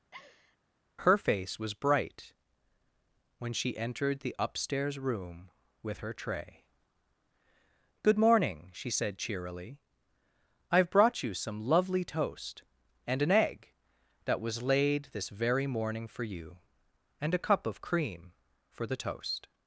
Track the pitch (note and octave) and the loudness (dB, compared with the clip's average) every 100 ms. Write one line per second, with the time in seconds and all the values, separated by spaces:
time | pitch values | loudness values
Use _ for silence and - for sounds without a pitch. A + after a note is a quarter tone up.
0 | _ C6 - _ _ _ _ _ _ - | _ -20 -20 _ _ _ _ _ _ 2
1 | F3 G3+ - G2+ F#2 - A2 G#2 C#3 C#3+ | 4 6 4 0 -2 -6 -6 0 2 4
2 | D#2+ - - _ _ _ _ _ _ _ | 2 -8 -20 _ _ _ _ _ _ _
3 | _ _ _ _ A#2+ A2+ B2+ - A#2 B2 | _ _ _ _ -6 -2 -4 -2 -4 -2
4 | C#3 C#3 C3 - G#2+ - - C#3 C#3+ C#3+ | -2 -2 -4 -2 -4 -2 -4 -2 -2 -2
5 | C3 A2 F2+ F2 F#2 _ _ _ A2 G#2 | -2 -2 -6 -12 -16 _ _ _ -6 -6
6 | A2 - - F2 - - _ _ _ _ | -6 -6 -4 -4 -6 -18 _ _ _ _
7 | _ _ _ _ _ _ _ _ _ _ | _ _ _ _ _ _ _ _ _ _
8 | G#3 G#3 A3 A3+ C3+ D#2 F#2 - B2+ - | 2 6 6 6 4 -2 -12 -8 -6 -2
9 | A2 G2+ - G2 F2+ F2 F#2 C#3+ _ _ | -2 -4 -6 -4 -4 -8 -10 -14 _ _
10 | _ _ _ _ _ _ _ F3+ F3 G3 | _ _ _ _ _ _ _ 4 6 6
11 | A3+ - A#2+ F#2 - G#2+ A2 E3 F#3 F#3 | 6 4 -4 -4 -6 -4 4 4 4 -2
12 | F3 D#3+ A#2 - - - _ _ _ _ | -2 -2 -2 -4 -14 -14 _ _ _ _
13 | - C3+ D3 G#3 D#3 - - _ _ _ | -4 0 4 4 2 -4 -20 _ _ _
14 | _ _ - G#2 A2+ A2+ B2+ C3+ C#3+ D3 | _ _ -4 -2 -2 -2 2 4 4 0
15 | D3 G#2+ - G2+ A#2 C3 C#3 A#2+ A2 A2 | -4 -8 -8 -2 0 2 0 -2 -2 -4
16 | A2+ - A2+ F2+ E2 F2 _ _ _ _ | -6 -6 -6 -6 -8 -16 _ _ _ _
17 | _ _ D3+ F3 - G3+ - - - E3+ | _ _ -2 -2 2 2 2 -6 -2 -2
18 | C3+ E2+ F2 _ _ _ _ - A2+ C3 | -2 -6 -16 _ _ _ _ -8 -4 -4
19 | - - - F#2+ - _ | -4 -6 -6 -8 -8 _